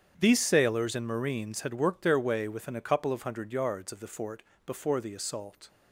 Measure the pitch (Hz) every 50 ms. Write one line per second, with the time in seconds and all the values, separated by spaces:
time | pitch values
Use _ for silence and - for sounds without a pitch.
0 | _ _ _ - 185 220 240 233 - - 185 156 127 117 110 113 117 117 110 123
1 | 117 113 113 113 123 139 135 117 107 107 110 - - 135 120 120 143 175 185 _
2 | - 175 151 139 120 123 117 110 107 107 107 113 - - 120 117 - - 147 147
3 | - 143 131 117 - 127 113 113 107 107 120 131 131 123 104 95 95 - - 101
4 | 110 104 - - 113 104 110 113 _ _ _ _ _ - 127 - - 151 143 131
5 | 110 110 101 95 - - - 110 101 101 - _ - - _ _ _ _